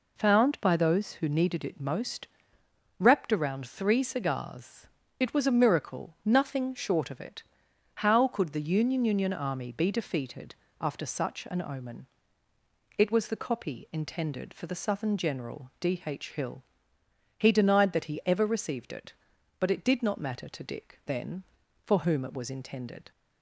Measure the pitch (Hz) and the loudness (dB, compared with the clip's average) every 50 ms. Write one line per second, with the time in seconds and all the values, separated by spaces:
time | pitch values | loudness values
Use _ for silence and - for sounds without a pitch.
0 | _ _ _ _ - 208 202 214 240 285 285 - - 190 170 160 170 160 165 196 | _ _ _ _ 4 6 6 6 6 4 2 2 2 2 4 4 4 4 4 2
1 | 208 - - - 165 147 147 156 175 180 175 156 147 - - - 139 139 147 196 | 0 -4 -6 -4 -2 0 2 2 2 2 0 -4 -6 -8 -8 -6 -4 -2 -2 -2
2 | 247 - - - - _ _ _ _ _ _ _ _ _ _ _ _ _ _ _ | -4 -6 -8 -10 -14 _ _ _ _ _ _ _ _ _ _ _ _ _ _ _
3 | 185 190 285 - - - 226 165 156 139 135 139 131 - - - 190 202 220 254 | 6 6 6 6 2 -4 -2 0 0 -4 -4 -6 -10 -12 -10 -2 2 2 2 2
4 | 262 - - 254 190 165 135 127 - - - 127 - - - - - _ _ _ | 2 -2 -4 -2 -2 -2 -2 -2 -4 -8 -12 -14 -16 -16 -20 -20 -20 _ _ _
5 | _ _ _ _ 254 - - 294 240 277 247 240 247 233 180 151 - - 135 131 | _ _ _ _ -2 0 2 0 2 2 4 6 6 6 6 4 2 -4 -12 -12
6 | - 165 - _ _ 208 226 269 277 - - 269 254 262 254 - - - 185 165 | -12 -12 -16 _ _ 4 4 4 4 2 -4 -4 -4 -4 -6 -8 -2 0 0 0
7 | 139 - 135 - 147 - _ - - _ _ _ _ _ _ _ _ _ _ - | 0 -2 -8 -12 -12 -14 _ -18 -20 _ _ _ _ _ _ _ _ _ _ -2
8 | - 208 220 233 262 247 - - 185 156 143 151 151 156 180 208 233 254 262 262 | 2 4 4 4 4 2 2 -2 -2 0 -2 -6 -2 2 2 2 2 2 2 2
9 | 240 220 208 196 190 185 190 - 139 139 135 131 123 123 117 - 170 190 - 240 | 2 2 2 2 0 0 -2 -2 -4 -4 -4 -4 -6 -8 -2 -2 -2 0 0 -2
10 | - - - 151 135 123 - 131 - - - _ _ _ _ _ - 151 - - | -4 -2 -4 -4 -4 -4 -10 -14 -14 -14 -18 _ _ _ _ _ -4 -4 -4 -4
11 | 151 - - - 170 147 - - - - 180 180 - - 139 131 123 123 120 123 | -8 -6 -2 -2 -2 -4 -4 -10 -10 -6 -6 -4 -4 -4 -8 -8 -10 -10 -12 -14
12 | 131 _ _ _ _ _ _ _ _ _ _ _ _ _ _ _ _ _ _ - | -16 _ _ _ _ _ _ _ _ _ _ _ _ _ _ _ _ _ _ 2
13 | 214 - 220 226 - - 226 - - - 240 - - 165 123 - 180 _ - 156 | 2 4 4 0 0 0 -6 -8 -2 -4 -4 -2 -2 -8 -8 -8 -10 _ -6 -6
14 | 156 - - - 160 156 139 127 127 - - - - 156 180 - - - 202 196 | -6 -4 -4 -4 -4 -4 -4 -6 -10 -12 -12 -12 -8 -8 -8 -6 -2 -4 -4 -2
15 | - 214 208 - - 160 135 131 120 117 120 - 131 127 _ _ - 175 185 175 | 0 -2 -2 0 0 -2 -2 -2 -6 -8 -10 -12 -14 -18 _ _ -2 -2 -2 -2
16 | - 156 143 - - - - - 135 120 123 127 _ _ _ _ _ _ _ _ | -4 -8 -8 -8 -10 -8 -6 -6 -4 -4 -6 -12 _ _ _ _ _ _ _ _
17 | _ _ _ _ _ _ _ _ - 226 196 214 202 196 196 202 202 196 - 170 | _ _ _ _ _ _ _ _ 4 6 6 6 4 6 6 6 4 4 2 -2
18 | - - 151 - - 185 180 180 214 208 226 208 - - 143 123 - _ - 53 | -4 -2 -8 -4 2 0 2 2 2 0 0 -4 -4 -6 -6 -6 -8 _ -12 -12
19 | - - - _ _ _ _ _ _ _ _ _ 185 180 196 - - 247 262 240 | -12 -16 -20 _ _ _ _ _ _ _ _ _ 0 0 0 0 2 0 2 2
20 | 247 208 196 - 156 135 123 - - - - - - - - - _ _ - _ | 2 -2 -2 -2 -4 -6 -6 -6 -10 -14 -12 -12 -10 -8 -10 -10 _ _ -20 _
21 | _ - 139 120 - - 165 190 - _ _ _ _ _ _ _ _ - 208 175 | _ -4 -4 -4 -4 -6 -8 -10 -12 _ _ _ _ _ _ _ _ 0 0 2
22 | - 175 160 135 131 - - 135 120 113 131 135 127 - - 127 127 113 - - | 4 2 0 0 -2 -6 -6 -8 -8 -6 -8 -10 -10 -10 -8 -8 -8 -10 -10 -14
23 | - - _ _ _ _ _ _ | -18 -20 _ _ _ _ _ _